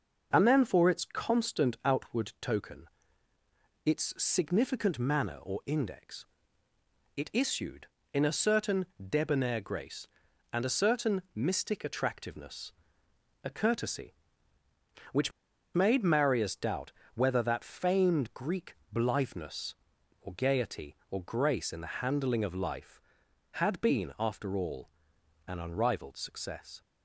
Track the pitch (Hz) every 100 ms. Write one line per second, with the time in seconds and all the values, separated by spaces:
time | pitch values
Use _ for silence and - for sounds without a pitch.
0 | _ _ _ 147 214 269 240 180 175 170
1 | - - - 240 220 - 131 - 139 135
2 | - 120 104 - - 107 - 69 78 _
3 | _ _ _ _ _ _ _ _ 151 156
4 | - - - - 151 185 254 - 170 110
5 | 127 147 104 69 90 98 - 156 101 69
6 | - - - _ _ _ _ _ _ _
7 | _ - 147 226 269 - 80 69 - _
8 | _ 139 147 - 214 214 214 196 185 -
9 | 95 147 151 139 127 117 98 90 69 -
10 | - _ _ _ _ 120 127 - 208 240
11 | 226 196 - 107 139 185 - 208 143 -
12 | 123 - - 76 69 - - _ _ _
13 | _ _ _ _ 139 - 226 240 - -
14 | 62 _ _ _ _ _ _ _ _ -
15 | - 139 151 - _ _ _ 175 196 254
16 | 190 151 143 127 101 - 113 82 69 _
17 | - - 131 123 113 117 - - 180 190
18 | 185 165 120 - 131 185 - - _ 110
19 | 120 135 131 - 76 - - - _ _
20 | _ _ - 92 131 135 113 - 73 -
21 | _ 95 90 117 147 110 - 87 82 -
22 | 127 143 135 117 101 90 85 67 - -
23 | _ _ _ _ _ - 175 190 233 120
24 | 78 69 113 - 101 98 87 67 - _
25 | _ _ _ _ - 90 85 85 120 98
26 | 69 - - - - 78 - - _ _